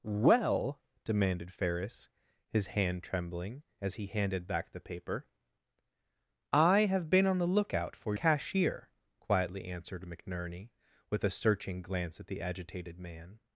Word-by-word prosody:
"Well!" 140 - +4 0.2
demanded 95 -4 0
Ferris, 90 +4 -3 0.4
his 105 -3 0
hand 90 -3 0
trembling, 90 +7 -5 0.2
as 100 -1 -3
he 105 - -5
handed 95 -3 -1
back - - -2
the - - -9
paper. - - -6 1.3
"I 180 +8 +8
have 190 -5 0
been 190 +1 +7
on 190 -1 +3
the 175 -1 +2
lookout 205 +3 +1
for 105 -2 -2
cashier," 155 - +2 0.3
quietly 95 -1 0
answered 90 0 -8
McNerney, 90 +3 -8 0.4
with - - -1
a - - +4
searching 100 -4 0
glance 90 -2 -4
at - - -13
the - - -5
agitated 90 0 -7
man. 85 +4 -12
95 Hz, 135 wpm, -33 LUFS, 90-135 Hz, 1.3 s, I